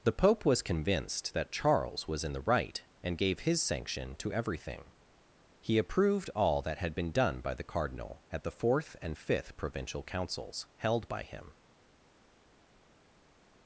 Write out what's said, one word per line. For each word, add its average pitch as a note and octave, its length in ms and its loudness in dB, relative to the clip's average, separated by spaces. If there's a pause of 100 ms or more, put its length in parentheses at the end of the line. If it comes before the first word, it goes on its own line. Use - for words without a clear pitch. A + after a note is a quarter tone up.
The A#2 80 6
Pope G#3 340 4
was C3 180 4
convinced D#2+ 720 0
that D#2 160 -2
Charles G2+ 560 0
was D#2+ 160 -2
in D2 100 -2
the C2+ 80 -4
right, F2 420 0 (200)
and F2 160 -2
gave F#2+ 220 2
his E3 200 0
sanction C2 540 -4
to - 180 -4
everything. - 600 -4 (680)
He A2 180 2
approved F#3+ 580 2
all D#2 280 4
that D#2 160 -4
had E2 160 -2
been E2+ 160 0
done D2 300 2
by C2 120 -2
the C2 100 -6
Cardinal C2 680 -4
at D#2+ 140 -6
the E2 60 -2
fourth C3 500 0
and D#2 160 -6
fifth - 400 -2
Provincial C#2 480 -6
Councils - 600 -6 (100)
held A2 320 0
by G#2+ 140 -4
him. G2+ 320 -14 (2000)